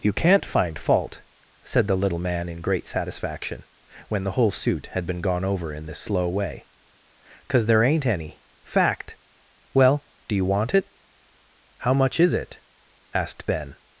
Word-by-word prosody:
"You 105 - +3
can't 190 - +5
find 80 -3 -1
fault," - - +1 0.4
said - - +1
the 95 - +2
little 95 -2 0
man, 85 0 -3
in 85 0 -9
great - - 0
satisfaction, - - -4 0.4
when 105 -3 -1
the 95 - -2
whole 115 +2 +3
suit - - -2
had 95 -2 -2
been 90 0 -4
gone 90 0 0
over 95 -5 -2
in 75 +1 -9
this 75 0 -4
slow 90 -4 0
way, 95 0 -3 0.8
"'cause 125 -6 +2
there 110 -1 +6
ain't 145 +2 +3
any. 80 -9 -3 0.2
Fact! - - +1 0.6
Well, 135 +2 +6 0.2
do 105 - -1
you 95 -1 +1
want 100 +4 0
it?" 195 -1 +3 0.9
"How 125 +1 +1
much 135 +3 +2
is 175 +1 +6
it?" - - -4 0.5
asked - - -2
Ben. 75 -3 -3
95 Hz, 165 wpm, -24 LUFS, 85-125 Hz, 0.9 s, there